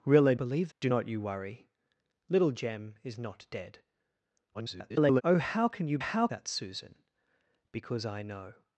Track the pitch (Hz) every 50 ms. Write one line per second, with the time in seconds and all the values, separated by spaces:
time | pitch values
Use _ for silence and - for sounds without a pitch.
0 | _ 139 143 151 139 135 127 123 135 120 135 160 185 156 - _ - 127 123 120
1 | 98 101 113 110 104 101 98 98 95 98 113 - _ _ _ _ _ _ _ _
2 | _ _ _ _ _ _ 175 190 180 151 127 - 131 117 110 107 107 107 107 _
3 | _ 131 110 113 120 107 95 - - _ - 104 87 - - - _ _ _ _
4 | _ _ _ _ _ _ _ _ _ _ _ 104 113 117 - 90 92 _ 113 156
5 | 151 143 131 127 - 165 185 170 139 - - 220 233 226 - - 175 147 147 139
6 | - - - 226 233 233 - - _ - - - 117 95 92 - - 92 92 _
7 | _ _ _ _ _ _ _ _ _ _ _ _ _ _ - 113 - - 123 117
8 | 107 110 101 104 104 104 101 98 95 98 - _ _ _ _